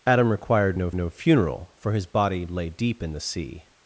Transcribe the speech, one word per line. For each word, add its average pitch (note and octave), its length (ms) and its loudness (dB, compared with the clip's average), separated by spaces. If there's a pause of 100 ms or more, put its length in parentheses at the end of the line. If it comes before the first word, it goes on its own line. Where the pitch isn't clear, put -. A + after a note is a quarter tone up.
Adam B2 240 4
required G2+ 480 2
no F2+ 180 0
no F2 140 -2
funeral, F2+ 680 0
for G#2 160 -4
his G2+ 140 -2
body F#2+ 400 0
lay E2+ 240 -6
deep A#2 320 -4
in D#2+ 80 -6
the D2+ 100 -8
sea. E2 460 -10 (180)